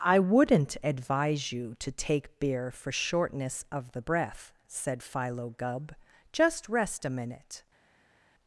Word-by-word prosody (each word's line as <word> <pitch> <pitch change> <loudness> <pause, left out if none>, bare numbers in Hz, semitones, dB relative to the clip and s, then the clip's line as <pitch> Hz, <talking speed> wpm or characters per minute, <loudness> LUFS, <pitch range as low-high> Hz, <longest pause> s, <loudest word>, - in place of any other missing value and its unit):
"I 180 +2 +8
wouldn't 205 - +6
advise 140 +1 0
you 120 -2 -7
to 135 - -6
take 150 +2 -2
beer 130 -3 -1
for 135 - -8
shortness 140 -3 0
of 135 -4 -6
the 125 - -8
breath," 165 +7 -2
said 125 -2 -4
Philo 125 -2 -4
Gubb. 125 +6 -6 0.4
"Just 330 -4 +3
rest 220 -8 0
a - - 0
minute." 125 -2 -8
140 Hz, 135 wpm, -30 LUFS, 125-165 Hz, 0.4 s, I